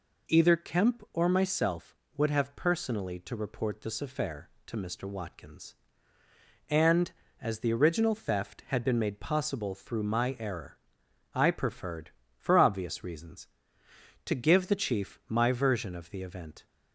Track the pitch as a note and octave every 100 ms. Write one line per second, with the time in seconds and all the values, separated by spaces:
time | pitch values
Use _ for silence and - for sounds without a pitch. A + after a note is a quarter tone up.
0 | _ _ - D#3+ E3 E3+ - E3+ A3 A#3
1 | - - F3 F#3 F#3 - G#2 E2+ - _
2 | _ - D3 D3 C3 - F3 F3 - A2
3 | F#2 F2+ - G#2+ G#2 - G#2+ G#2 A2+ -
4 | C3 - G2 D2 - _ - A2+ F#2 -
5 | G2 G2 E2 - D#2+ D#2 - _ _ _
6 | _ _ _ _ _ _ _ D3+ D#3+ E3+
7 | F3 _ _ _ B2 G#2+ A#2 A2+ D#3 E3+
8 | A3+ G#3 - G2+ G2+ - - B2+ B2 A#2+
9 | G#2+ G2+ - D3+ - B2 G2+ F#2+ - A2+
10 | G#2+ A2+ B2 B2+ A2 F2 D2 - _ _
11 | _ _ _ B2+ D#3 - B2 - F#2 E2
12 | D#2 _ _ _ - F#3 C3+ G2 F2+ -
13 | F2+ D#2+ E2 - - _ _ _ _ -
14 | - _ - C3+ C#3+ F#3 F3+ G3+ - G#2+
15 | G2 - _ A2+ A#2+ B2 C3+ A#2+ G2+ F2
16 | D#2+ G2 F#2 F#2 D#2+ - _ _ _